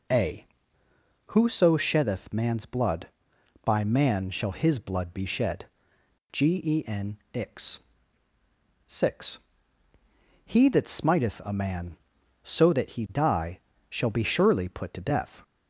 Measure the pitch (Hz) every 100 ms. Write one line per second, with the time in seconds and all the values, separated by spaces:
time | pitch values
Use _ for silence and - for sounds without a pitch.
0 | _ 127 107 - _ _ _ _ _ _
1 | _ _ - 214 233 - 175 156 - 156
2 | 120 95 - 107 120 113 - 123 113 82
3 | - _ _ _ _ _ - 107 104 123
4 | 143 101 92 - 104 - 160 135 - 92
5 | 87 95 95 - 107 - - _ _ _
6 | _ _ _ - 147 180 156 156 113 104
7 | 101 107 _ 123 101 - - - _ _
8 | _ _ _ _ _ _ _ _ - -
9 | - - - - _ _ _ _ _ _
10 | _ _ _ _ _ 220 269 170 - -
11 | 151 170 113 - 104 101 98 90 87 80
12 | _ _ _ _ - - 165 139 120 -
13 | 110 - 151 90 82 98 _ _ _ -
14 | 120 110 104 - 202 127 90 - 92 -
15 | 95 139 - - _ _